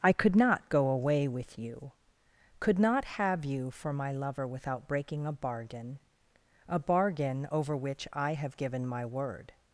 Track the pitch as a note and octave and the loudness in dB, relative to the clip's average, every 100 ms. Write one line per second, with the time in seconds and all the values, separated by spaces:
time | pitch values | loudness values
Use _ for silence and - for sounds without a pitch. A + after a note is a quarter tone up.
0 | F#3 F#3 G#3+ F#3+ B3 F#3+ - D3 C3+ C3 | 6 6 6 6 6 2 2 2 4 2
1 | C#3 D3 C#3+ B2 A#2+ - A#2 A#2 C3+ _ | 2 2 2 -2 -8 -10 -12 -10 -14 _
2 | _ _ _ _ _ - - F#3 A3 C4 | _ _ _ _ _ -2 2 4 4 2
3 | - - G3 F3+ C#3+ C3+ B2+ - D#3 C#3+ | -2 -2 0 0 -2 -4 -4 -6 -6 -4
4 | C#3 C3+ C#3 C3+ C3 C3 C#3+ B2+ - C#3+ | -4 -4 -4 -4 -6 -6 -6 -6 -2 -2
5 | C#3+ D3+ D3 D3 C3 A#2 A2+ A#2 A#2+ C#3 | -2 -4 -4 -4 -4 -4 -8 -10 -10 -12
6 | _ _ _ _ _ _ - F3 C#3+ F3 | _ _ _ _ _ _ -4 -2 2 4
7 | G3+ D3+ C#3 C3 C#3+ D#3 D3 D3 C#3 C3+ | 2 2 -2 -2 -2 -2 0 -2 -2 -6
8 | - D3 C#3+ D#3 C#3+ - C3+ B2+ B2+ B2 | -8 -2 -2 -2 -4 -4 -4 -2 -4 -4
9 | A#2+ B2+ C#3 F#2+ - - _ | -4 -4 -4 -6 -14 -20 _